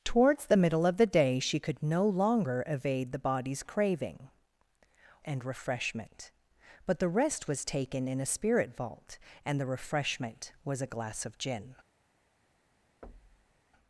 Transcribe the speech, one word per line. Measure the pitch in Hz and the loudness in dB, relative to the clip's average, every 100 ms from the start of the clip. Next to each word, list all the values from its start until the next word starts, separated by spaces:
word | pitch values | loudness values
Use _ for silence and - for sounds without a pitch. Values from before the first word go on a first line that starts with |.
Towards | - 233 262 294 - | 2 6 6 4 4
the | 208 | 6
middle | 170 160 | 6 4
of | 175 185 | 2 4
the | |
day | 226 175 131 127 | 4 6 4 2
she | - 156 | 0 -2
could | - 139 | -2 -4
no | 151 165 | -2 2
longer | 208 180 202 240 135 123 127 | 2 2 2 2 0 -2 -2
evade | 143 139 131 127 | -2 -2 -2 -4
the | 139 | -4
body's | 135 131 131 135 | -2 -2 -4 -8
craving | - - 208 175 107 73 131 _ _ _ _ _ _ _ - - | -4 0 0 0 -4 -8 -20 _ _ _ _ _ _ _ -20 -16
and | - 135 | -8 -6
refreshment; | 127 123 - 123 - 113 - - - _ _ _ - - - | -6 -8 -4 -4 -4 -6 -12 -18 -20 _ _ _ -20 -10 -4
but | 180 | 0
the | 180 | 2
rest | 185 302 - - | 2 0 -2 -4
was | 139 | -4
taken | - 139 131 135 131 | -2 -4 -2 -2 -2
in | 131 | -2
a | 135 | -2
spirit | - 214 233 135 - | -2 2 2 0 -4
vault, | 120 - - - - - | -8 -10 -18 -20 -20 -10
and | - 143 | -4 -2
the | 131 | -2
refreshment | 127 - 151 139 - 120 - - - | -4 -2 -2 -2 -4 -8 -10 -18 -12
was | 143 135 | -6 -4
a | 131 | -4
glass | 113 110 - 117 | -4 -6 -6 -10
of | - | -6
gin. | 135 117 123 127 _ _ _ _ _ _ _ _ _ _ _ _ - - _ _ _ _ _ _ | -6 -6 -8 -18 _ _ _ _ _ _ _ _ _ _ _ _ -20 -20 _ _ _ _ _ _